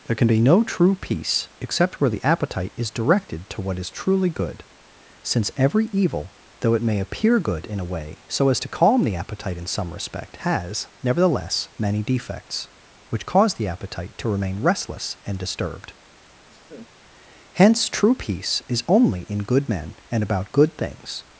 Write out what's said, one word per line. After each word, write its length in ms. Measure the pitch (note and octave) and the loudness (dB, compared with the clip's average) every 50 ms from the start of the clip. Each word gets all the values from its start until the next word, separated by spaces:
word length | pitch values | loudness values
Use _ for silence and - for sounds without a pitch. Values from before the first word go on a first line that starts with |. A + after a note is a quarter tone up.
| _ | _
There 100 | - A2+ | -2 0
can 120 | - B2 | 2 4
be 140 | A2+ A2+ A2 | 4 4 6
no 220 | A2+ B2+ D#3+ G#3+ A3+ | 6 6 6 6 4
true 320 | - - - E3+ F#3+ G3 | 0 2 4 4 4 4
peace 540 | - - - G#2+ D#2+ D#2 - - - - - - - | 0 -2 -4 -4 -4 -2 -4 -4 -4 -6 -8 -10 -10
except 420 | A#2 - - - F3 F3+ - - | -8 -6 0 0 0 0 2 0
where 80 | D3 B2 | 0 0
the 140 | G#2+ - - | 0 0 2
appetite 500 | C3+ E3 - - - - - F#2 - - | 0 2 2 0 -4 -4 -6 -6 -6 -4
is 160 | - A#2+ - | -6 -6 -4
directed 580 | - - A2+ B2+ F3+ G3+ - - - E2 F2+ - | -2 -2 2 4 2 2 2 -4 -10 -10 -8 -8
to 100 | - - | -8 -6
what 180 | F#2+ F#2+ F#2 F#2 | -4 -2 -4 -4
is 100 | F#2 - | -6 -8
truly 400 | - - - F#3+ F#3+ F#3+ F#3 F3+ | -10 -4 0 0 2 2 2 0
good, 340 | D#3 - F#2 D#2 B2 - - - - - - - - - - - - - | 0 -2 -4 -4 -4 -12 -16 -20 -20 -20 -20 -20 -20 -20 -20 -20 -20 -14
since 300 | - - - B2 G#2 - - | -8 -2 0 0 0 0 0
every 340 | - C3+ C#3+ - G#3+ A3 G#3+ G3+ | 2 2 4 4 2 0 2 0
evil, 400 | G3 G3 D3+ A#2+ D#2 D#2 F#2 - - - - - - | 0 2 2 0 -2 -6 -6 -14 -20 -20 -20 -10 0
though 120 | - A2+ A#2 | 2 2 2
it 80 | A2 | 4
may 180 | A#2 A2+ G#2+ G2+ | 2 2 0 0
appear 400 | F#2+ - - - - A3 A#3+ A3+ | -2 -4 -4 0 2 4 4 4
good 280 | D#3+ G#2+ F2 D#2+ D#2+ | 2 0 -2 -2 -4
in 120 | - G#2+ G2 | -6 -6 -4
a 60 | F2+ | -4
way, 380 | F2 F2+ E2 D2+ D2+ - - - | -4 -6 -6 -6 -10 -12 -16 -12
so 220 | - - - C#3 C3+ | -10 -2 2 2 2
as 100 | B2+ - | 2 0
to 60 | - | -2
calm 360 | - - - E3 G3 B3 C4 F3+ | -8 0 2 4 4 4 4 2
the 120 | A#2 F#2+ | 0 0
appetite 420 | E2+ - - G#2+ - - G2 F2+ | -2 -4 -6 -8 -8 -6 -6 -6
in 100 | E2+ F2 | -6 -6
some 260 | - - - F#2 E2+ E2+ | -6 -4 -4 -4 -6 -6
respect, 440 | F2 - - - - - - - | -8 -10 -8 -8 -10 -10 -10 -16
has, 500 | - - F3 E3+ A2 F#2 F2 G2+ - - - - - - | -6 -4 -2 -2 -2 -4 -4 -8 -8 -10 -10 -14 -4 -2
nevertheless 680 | B2 B2+ E3+ F#3 F3+ D3 G2 E2+ E2+ - - - - - | 0 2 2 2 2 2 0 -2 -4 -6 -6 -6 -8 -6
many 240 | - G#2+ G2+ G#2 G#2+ | -4 -2 0 0 0
defects, 680 | G#2+ - B2+ B2 - - F#2 - - - - - - - - - - - - - - - | 0 -2 -2 -2 -4 -8 -12 -12 -10 -10 -10 -10 -10 -12 -18 -20 -20 -20 -20 -20 -8 -6
which 160 | - A2 - | -6 -6 -6
cause 300 | - - F#3+ G#3+ G#3+ - | 2 2 4 4 4 0
the 120 | - A2+ | -2 -4
appetite 500 | F#2 E2 - - - - - F2 - - | -4 -4 -6 -10 -10 -8 -10 -10 -10 -10
to 120 | - - A#2 | -6 -2 -2
remain 300 | G#2 G2 G2 F#2 F#2+ G2 | 0 0 -2 -2 -2 0
restless 580 | A#2 E3 G3 - - - - - - - - - - | 2 0 0 0 -4 -10 -10 -10 -10 -12 -12 -10 -8
and 120 | - G2+ | -6 -6
disturbed. 560 | F#2 F#2+ - - - F#2+ E2 D#2 E2 - - - - - - - - - - - - - - - - - - - - - - - - - - - - - - - - - - - | -6 -6 -8 -4 -4 -4 -4 -6 -10 -14 -18 -20 -20 -20 -20 -20 -20 -20 -20 -20 -20 -20 -20 -20 -20 -20 -20 -18 -18 -18 -20 -20 -20 -20 -20 -20 -20 -20 -20 -20 -20 -20 -14 4
Hence 360 | - F#3 A3 A3+ - - - | 6 6 6 6 4 0 -4
true 260 | - - - A3+ B3+ | 0 2 2 2 2
peace 480 | B3+ - - F#2 E2+ - - - - - - | 2 -2 -4 -4 -4 -4 -4 -6 -6 -4 -4
is 140 | B2+ A#2 - | -4 -4 2
only 360 | - F3+ A3+ B3+ D#3 G2 F2+ E2+ | 4 4 6 6 4 2 -2 -4
in 160 | - G#2 G#2 | -4 -4 -4
good 280 | G2+ - B2 C#3 C#3 | 0 2 2 0 2
men 300 | C3 G#2+ E2 D2+ E2 F2+ - - - | 0 -4 -4 -4 -8 -12 -16 -8 -4
and 120 | B2 A2+ G#2+ | -2 -2 0
about 300 | G#2 G#2+ F#2 F#2+ - - | 0 0 -2 -2 0 4
good 240 | C#3 D3+ D#3+ - | 4 4 4 2
things. 480 | - A#2 D#2+ - - - - - - - - - | -6 -6 -6 -6 -12 -14 -14 -14 -14 -16 -18 -20